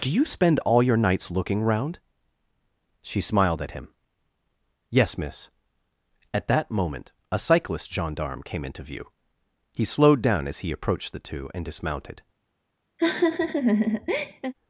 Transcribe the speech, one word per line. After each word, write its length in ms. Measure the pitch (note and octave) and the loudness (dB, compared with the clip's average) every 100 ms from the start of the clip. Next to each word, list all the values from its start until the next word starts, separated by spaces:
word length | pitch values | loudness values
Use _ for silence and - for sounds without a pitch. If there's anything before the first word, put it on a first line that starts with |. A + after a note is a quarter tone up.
"Do 80 | C3 | 0
you 160 | F#3 | 2
spend 340 | D#4 - F3 D#3 | 0 2 4 4
all 220 | - A#2+ | 4 4
your 160 | B2+ A2+ | 4 4
nights 320 | G#2 F#2 - | 4 2 0
looking 320 | F2+ - G2+ | -2 -2 0
round?" 380 | A2 A2 C#3+ F3+ _ _ _ _ _ _ _ _ _ _ | 0 0 -2 -8 _ _ _ _ _ _ _ _ _ _
she 180 | - G#2 | -6 -4
smiled 400 | - G#2 F#2 D#2+ | 0 2 2 0
at 100 | D2 | -4
him. 220 | C#2+ B1 _ _ _ _ _ _ _ _ _ _ | -8 -14 _ _ _ _ _ _ _ _ _ _
"Yes, 260 | A#2+ A2 | 0 2
miss." 360 | - D2 - - _ _ _ _ _ _ _ _ | -2 -6 -8 -16 _ _ _ _ _ _ _ _
At 140 | G#2 - | -6 0
that 240 | C3 - | -2 0
moment 400 | G#2 E2+ C2+ - _ _ | -2 -2 -4 -12 _ _
a 60 | - | -4
cyclist 540 | - E3+ - D#2+ - | 2 2 2 -6 -4
gendarme 500 | - E2 D2+ D2 B1+ | -4 -4 -4 -6 -8
came 240 | - E2+ | -8 -8
into 160 | C2+ - | -8 -10
view. 300 | C#2+ C2+ - _ _ _ _ _ _ | -12 -12 -14 _ _ _ _ _ _
He 120 | - | -2
slowed 380 | G#2+ - D3 C#3+ | 0 6 6 8
down 240 | A#2 F#2 C#2 | 4 2 -2
as 180 | D2 | -4
he 60 | F2 | -6
approached 420 | C#2+ - F#2 - | -4 -2 -2 -4
the 60 | - | -10
two 320 | - D2 C2+ | -10 -10 -8
and 100 | F#2 | -8
dismounted. 600 | E2 - D#2+ D2 - - _ _ _ _ _ _ _ _ E4 - E4+ E4 E4 D4 A#3+ G#3 A3 G#3 - C#5+ C#5+ - C4 - | -8 -6 -6 -6 -10 -18 _ _ _ _ _ _ _ _ -2 2 0 0 -2 0 2 2 2 -2 -2 -4 -4 -10 -10 -10